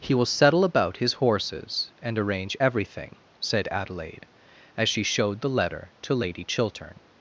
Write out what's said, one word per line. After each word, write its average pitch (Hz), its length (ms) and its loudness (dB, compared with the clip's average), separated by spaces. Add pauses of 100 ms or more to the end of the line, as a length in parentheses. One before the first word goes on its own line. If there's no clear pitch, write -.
"He 139 120 2
will 123 100 4
settle 151 380 6
about 123 340 2
his - 240 0
horses, - 800 -2
and 117 160 -4
arrange 98 400 -2
everything," 117 600 -2 (240)
said 101 300 -2
Adelaide, 87 560 -8 (500)
as 110 140 2
she 110 120 -2
showed 104 380 0
the 139 80 -2
letter 92 540 -2
to 139 120 -2
Lady 90 300 -4
Chiltern. - 560 -4 (200)